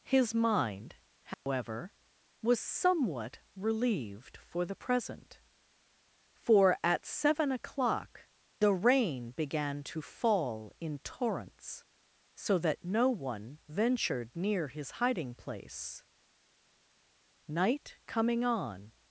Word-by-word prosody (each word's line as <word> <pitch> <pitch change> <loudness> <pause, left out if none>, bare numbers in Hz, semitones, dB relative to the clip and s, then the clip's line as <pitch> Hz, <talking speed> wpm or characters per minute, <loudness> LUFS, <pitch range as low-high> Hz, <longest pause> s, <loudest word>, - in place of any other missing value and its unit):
His 260 -4 +3
mind, 195 - +1 0.3
however, 130 - -5 0.5
was 240 +1 +4
somewhat 215 - +1 0.2
relieved 195 - -1
for 175 +1 -4
the 195 - -6
present, 250 +2 -3 0.9
for 195 -5 +6
at 175 +1 +3
seven 300 -1 +2
o'clock 260 0 -2 0.3
the 210 -2 +6
rain 185 - +3
began 145 0 -2
to 155 +3 -6
fall 145 - 0
in 155 -4 -5
torrents, 235 - -5 0.5
so 200 -4 +2
that 165 +1 0
no 220 +8 +3
one 135 - -5
ventured 155 - 0
near 185 -2 0
his 145 +1 -9
hiding 170 - 0
place. - - -8 1.4
Night 190 - 0
coming 235 +1 +2
on 120 - -2
185 Hz, 100 wpm, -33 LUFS, -, 1.4 s, for